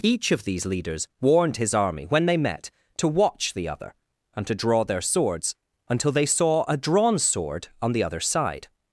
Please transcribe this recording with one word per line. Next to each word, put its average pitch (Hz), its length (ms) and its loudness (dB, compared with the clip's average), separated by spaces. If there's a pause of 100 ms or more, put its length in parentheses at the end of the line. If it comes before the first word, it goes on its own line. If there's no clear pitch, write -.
Each 233 280 0
of 151 120 0
these 92 220 -4
leaders 87 420 -4 (140)
warned 156 360 4
his 117 180 0
army, 90 300 0
when 151 200 2
they 175 120 2
met, 113 340 -2 (260)
to 170 100 0
watch 170 460 0
the 87 140 -4
other, - 280 -10 (400)
and 104 120 -6
to 110 80 -2
draw 113 300 2
their 95 160 -2
swords 98 540 -2 (340)
until 123 220 0
they 147 140 2
saw 160 420 2
a 151 100 0
drawn 196 420 2
sword 82 500 -2 (120)
on 117 120 0
the 113 100 2
other 82 180 -4
side. 101 460 -2 (260)